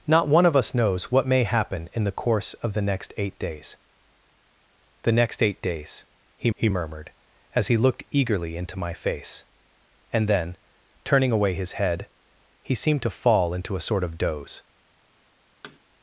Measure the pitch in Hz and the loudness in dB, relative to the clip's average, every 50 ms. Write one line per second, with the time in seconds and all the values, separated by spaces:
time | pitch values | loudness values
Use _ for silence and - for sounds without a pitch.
0 | _ - 156 165 165 156 143 165 185 175 143 143 117 - - 123 117 104 92 90 | _ 4 4 4 4 4 4 6 6 6 6 4 2 4 2 2 2 2 2 0
1 | - - 123 131 127 131 131 131 120 104 120 113 104 - 95 85 82 - - 113 | -2 2 2 2 2 4 2 2 2 2 0 0 0 -2 -4 -8 -8 -6 -4 -2
2 | 104 104 - - - 120 113 104 - - - - - 113 95 107 101 101 98 92 | -2 -2 -2 -2 0 0 0 0 0 -4 -6 -4 -6 -4 -2 -2 0 0 -2 -4
3 | - - - - 101 98 - _ 98 87 80 76 78 - - _ _ _ _ _ | -6 -8 -6 -4 -6 -6 -4 _ -8 -6 -6 -8 -10 -12 -12 _ _ _ _ _
4 | _ _ _ _ _ _ _ _ _ _ _ _ _ _ _ _ _ _ _ _ | _ _ _ _ _ _ _ _ _ _ _ _ _ _ _ _ _ _ _ _
5 | - 120 113 117 120 - - - 120 104 98 _ - 95 85 78 76 - - - | 0 2 2 2 2 0 2 0 0 0 0 _ -4 -4 -4 -4 -8 -10 -12 -14
6 | - _ _ _ _ _ _ _ - 120 110 - - 110 95 92 85 78 78 78 | -14 _ _ _ _ _ _ _ -2 -2 0 2 0 0 2 0 -4 -4 -8 -12
7 | 78 - _ _ _ _ _ _ _ _ - 123 107 - 123 107 117 131 - - | -14 -16 _ _ _ _ _ _ _ _ -2 -2 2 2 2 4 4 2 0 -2
8 | - _ - 143 131 117 107 90 85 82 82 85 90 - - 95 87 87 82 - | -12 _ -2 0 0 0 0 -2 -2 -4 -6 -6 -8 -6 -6 -6 -6 -6 -8 -4
9 | - 101 85 71 - - - - - _ _ _ _ _ _ _ _ _ _ _ | -4 -4 -4 -4 -6 -8 -8 -8 -12 _ _ _ _ _ _ _ _ _ _ _
10 | _ _ - 113 110 104 104 92 82 85 87 _ _ _ _ _ _ _ _ _ | _ _ -2 0 2 2 2 0 0 -4 -8 _ _ _ _ _ _ _ _ _
11 | _ - 143 135 135 127 117 107 104 98 90 85 92 - - - 101 92 85 82 | _ 0 2 2 4 2 2 2 2 0 0 -2 -4 -6 -2 -2 0 0 0 -2
12 | 101 _ _ _ _ _ _ _ _ _ _ _ _ - 127 - - 156 151 139 | -6 _ _ _ _ _ _ _ _ _ _ _ _ -2 -2 0 2 2 0 0
13 | - 113 - - - 123 113 98 90 85 87 90 90 - 98 92 - - 110 95 | 0 -4 -6 0 2 4 4 4 2 0 -2 -4 -4 -4 -4 -2 0 0 0 0
14 | 90 85 82 80 90 85 78 73 71 - - - _ _ _ _ _ _ _ _ | 0 -2 -2 -2 -2 -2 -2 -4 -8 -10 -10 -12 _ _ _ _ _ _ _ _
15 | _ _ _ _ _ _ _ _ _ _ _ _ - - - _ _ _ _ _ | _ _ _ _ _ _ _ _ _ _ _ _ -20 -20 -20 _ _ _ _ _